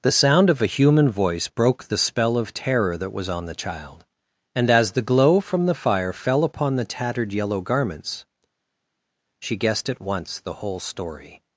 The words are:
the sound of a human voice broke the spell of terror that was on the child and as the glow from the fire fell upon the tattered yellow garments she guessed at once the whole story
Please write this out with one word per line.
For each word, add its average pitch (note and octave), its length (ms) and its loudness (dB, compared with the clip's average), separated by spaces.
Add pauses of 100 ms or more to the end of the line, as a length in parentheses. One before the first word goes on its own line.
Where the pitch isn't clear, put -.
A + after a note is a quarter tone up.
the - 80 4
sound D#3 380 4
of C3 140 2
a G2+ 100 0
human D3 380 6
voice F#2 360 -2
broke - 400 0
the G#2 120 -4
spell A#2 400 0
of A#2 160 -4
terror G#2+ 440 -2
that F#2+ 140 -6
was G2 180 -6
on F2 180 -6
the E2 80 -10
child D#2+ 500 -12 (500)
and A#2+ 160 2
as A#2 220 4
the B2+ 80 0
glow C3+ 400 4
from F3 260 -2
the F3 80 0
fire F#2+ 380 -2
fell C#3 320 0
upon C#3+ 320 -2
the A#2+ 80 -2
tattered A#2+ 480 -4
yellow G2+ 280 -2
garments G2+ 640 -4 (1160)
she - 160 -4
guessed A2 320 -2
at C3 100 -6
once G2 420 -6
the - 200 -10
whole G2 180 -6
story D#2 640 -12 (160)